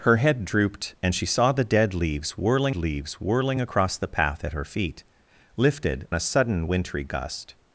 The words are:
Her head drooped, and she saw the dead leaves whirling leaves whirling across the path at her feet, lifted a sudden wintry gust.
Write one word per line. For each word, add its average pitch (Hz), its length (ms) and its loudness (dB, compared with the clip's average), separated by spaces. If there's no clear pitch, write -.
Her 117 160 6
head 127 280 2
drooped, 104 580 0
and 90 100 2
she 107 140 -2
saw 123 240 2
the 131 120 0
dead 107 300 4
leaves 78 380 -2
whirling 131 440 0
leaves 78 400 -4
whirling 127 460 -2
across 104 380 0
the 92 120 -4
path 73 360 0
at 76 80 -4
her 73 140 -6
feet, - 360 -4
lifted 110 580 0
a 82 60 0
sudden 87 480 0
wintry 87 360 -2
gust. - 520 -10